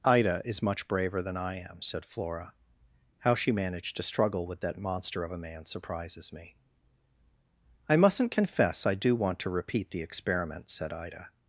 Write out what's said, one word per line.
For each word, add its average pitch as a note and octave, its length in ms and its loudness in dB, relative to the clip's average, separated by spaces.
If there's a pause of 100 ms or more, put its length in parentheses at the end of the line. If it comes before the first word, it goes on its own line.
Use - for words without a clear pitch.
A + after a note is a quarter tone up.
"Ida A2+ 420 6
is A#2 160 -2
much G2+ 260 0
braver F#2 340 0
than F#2 160 -6
I F#2 200 -4
am," F2+ 260 -8
said - 240 2
Flora. E2+ 480 -8 (680)
"How A#2+ 160 4
she - 160 0
managed F#2 440 -2
to - 60 -4
struggle F#2+ 440 0
with F2+ 160 -8
that F2 160 -4
monster F#2 460 -4
of E2+ 80 -8
a F2 60 -8
man E2 280 -12
surprises E2+ 680 -8
me." E2 240 -18 (1300)
"I D3+ 80 6
mustn't G3 360 6
confess - 540 2
I G2 80 4
do A#2+ 220 4
want G2 240 0
to F#2+ 100 -4
repeat F2+ 400 -2
the E2+ 120 -6
experiment," E2+ 680 -4
said D#2 240 -4
Ida. E2 360 -12 (200)